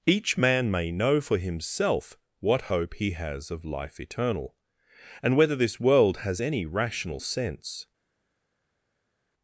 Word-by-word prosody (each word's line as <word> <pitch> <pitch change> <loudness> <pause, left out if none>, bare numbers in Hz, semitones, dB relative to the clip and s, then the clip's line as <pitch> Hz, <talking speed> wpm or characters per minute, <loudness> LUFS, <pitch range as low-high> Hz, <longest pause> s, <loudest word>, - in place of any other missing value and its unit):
"Each 200 +7 +4
man 130 -3 +4
may 85 -2 -1
know 130 - +2
for - - 0
himself 85 -3 -2 0.2
what - - +1
hope 85 0 -1
he 100 -2 -2
has 80 -2 -8
of 85 -1 -8
life 70 -2 -8
eternal, 120 -4 -4 0.7
and 125 +3 +3
whether 150 -2 +5
this 115 -4 0
world 125 -7 +6
has 95 +3 -4
any 120 - -2
rational 95 -2 -3
sense. - - -4
100 Hz, 135 wpm, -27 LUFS, 85-130 Hz, 0.7 s, world